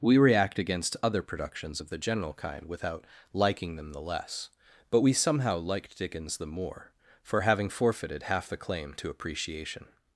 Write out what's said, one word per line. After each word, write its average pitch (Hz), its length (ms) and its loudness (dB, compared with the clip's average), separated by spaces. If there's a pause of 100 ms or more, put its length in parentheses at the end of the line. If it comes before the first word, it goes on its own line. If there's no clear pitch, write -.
We 123 160 8
react 113 400 6
against 90 460 -2
other 104 180 2
productions 76 600 -8
of 73 80 -12
the 87 80 -8
general 87 360 -4
kind 71 340 -10
without 85 380 -8 (280)
"liking" 95 420 0
them 76 160 -12
the 71 100 -10
less, - 480 -8 (420)
but 117 100 6
we 131 160 6
somehow 131 420 2
liked 90 400 -4
Dickens 82 400 -6
the 80 100 -8
more 85 460 -8 (300)
for 104 180 0
having 101 300 4
forfeited 82 540 0
half 92 260 -2
the 85 80 -6
claim 78 340 -6
to - 160 -8
appreciation. 78 800 -8 (280)